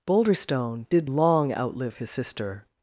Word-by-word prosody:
Boulderstone 140 - +1
did 165 -6 +2
long 155 0 +3
outlive 125 -2 -5
his 120 -2 -8
sister. 105 -5 -5
130 Hz, 130 wpm, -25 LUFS, 115-160 Hz, -, long